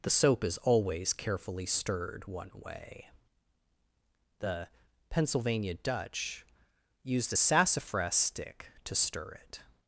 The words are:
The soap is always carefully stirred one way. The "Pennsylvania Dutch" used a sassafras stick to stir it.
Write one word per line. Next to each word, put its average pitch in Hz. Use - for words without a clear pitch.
The -
soap 135
is 90
always 95
carefully 92
stirred -
one 90
way. -
The 87
"Pennsylvania 113
Dutch" -
used 127
a 98
sassafras 101
stick -
to -
stir -
it. -